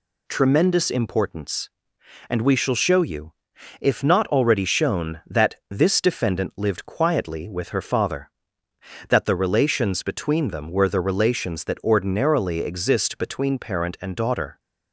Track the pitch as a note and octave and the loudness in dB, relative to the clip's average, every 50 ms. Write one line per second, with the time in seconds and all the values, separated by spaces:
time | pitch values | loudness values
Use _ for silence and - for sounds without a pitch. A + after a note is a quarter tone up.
0 | _ _ _ _ _ _ - - C3+ C3 C3+ D3+ F3 F#3 F3 F3 - - - B2+ | _ _ _ _ _ _ 0 2 4 4 6 6 4 4 2 2 0 0 -2 -2
1 | A#2 - - A2+ G2+ - - D#2+ D2 - - - - - _ _ _ _ _ _ | -2 0 0 0 0 0 -4 -10 -8 -8 -8 -8 -10 -12 _ _ _ _ _ _
2 | _ - - - - - A#2+ A2+ A2+ C#3 C3+ B2 - C3+ B2+ - - - F3+ F#3 | _ -20 -20 -20 -8 -4 -4 0 2 2 2 2 2 -2 -2 0 2 2 2 2
3 | F3 A2+ D#2 D2 D#2 D#2+ _ _ _ _ _ - - - - - - C#3 C3 - | 2 -2 -4 -8 -10 -12 _ _ _ _ _ -20 -20 -20 -18 -2 -2 -2 0 2
4 | - C#3+ F3 G#3 A3 - D3 C3+ B2 A#2 A2 G2+ F#2+ - - - D#3 C3+ G#2 F2 | 2 4 4 4 4 2 2 2 4 4 4 2 2 -2 0 0 0 0 0 0
5 | E2 D#2+ D#2+ D#2 _ - G2 A2+ A2 - - _ _ _ G2 G2+ D3 G3 - - | -2 -4 -6 -8 _ -2 2 2 2 2 0 _ _ _ 0 2 2 2 2 2
6 | - F#3 - - - G#2 F#2 E2+ F#2+ - _ - G#2 G#2 F#2 - - - - - | 0 0 0 0 0 0 0 0 -2 -4 _ -2 -2 -2 -2 -2 -10 -16 -4 -2
7 | D#3+ E3+ F3 B2 - - D#2+ D#2 E2+ G#2+ G2+ F2+ F2 - - G2 - - B2+ A2+ | 0 0 0 -2 -2 -4 -8 -8 -8 -6 -6 -6 -6 -4 -4 -6 -2 0 0 0
8 | G#2 F2+ E2 C#2 C#2 _ _ _ _ _ _ _ _ _ _ _ _ - - - | 0 0 -2 -6 -10 _ _ _ _ _ _ _ _ _ _ _ _ -20 -20 -20
9 | - _ B2+ A2 - - G2 F2 F#2+ F2+ F#2+ A2 C#3 D3+ - - B2 G2+ F#2 - | -2 _ 2 2 2 2 0 0 0 2 2 2 2 0 0 -2 -2 -2 -2 -2
10 | - G2 - - - - D3+ E3 D#3 G#2+ E2 D2+ D2 D#2+ F2 F#2+ G2 F#2 F#2+ F#2+ | -4 -6 -8 -4 -2 -2 0 0 0 -2 -4 -6 -8 -4 0 2 2 2 2 0
11 | F2 F#2+ F#2+ G2 G#2+ A#2+ B2 - - F#2 E2 D#2+ - - F#2 - - A2 A2 G#2 | 0 0 0 2 0 0 0 -2 -4 -6 -6 -6 -4 -6 -6 -4 2 2 2 2
12 | F2+ G2 F#2 G2+ B2+ D3+ D#3 B2+ G2 F2+ E2+ E2 C#2+ D#2 F2 F2+ F2+ A#2+ C3 A2 | 2 0 0 0 2 2 2 2 0 0 -2 -2 -2 -4 -6 -4 0 2 2 2
13 | - - - _ F#2+ - - - C#3 C#3 C#3 B2+ - - G2+ F2 E2+ F2 F2 _ | 2 -4 -4 _ -8 -8 -4 -4 -2 -2 -2 -2 -4 -4 -2 -2 -2 -2 -4 _
14 | - F#2+ F2+ A2 A2+ A#2+ B2+ - D2+ C#2+ - _ _ _ _ _ _ _ | -8 -8 -4 -4 -2 -2 -2 -2 -4 -8 -10 _ _ _ _ _ _ _